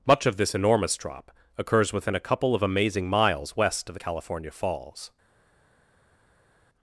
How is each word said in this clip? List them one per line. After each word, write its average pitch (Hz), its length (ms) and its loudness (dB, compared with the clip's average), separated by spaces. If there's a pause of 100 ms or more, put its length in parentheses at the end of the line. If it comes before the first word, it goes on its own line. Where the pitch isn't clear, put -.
Much 143 180 4
of 110 120 2
this 101 180 0
enormous 101 420 2
drop - 340 -14 (280)
occurs 107 340 2
within 101 220 -2
a 92 40 -2
couple 131 360 0
of 98 80 0
amazing 98 440 0
miles 92 480 0
west 107 320 0
of 90 80 -12
the 87 60 -12
California 80 540 -8
Falls. 76 600 -6 (1700)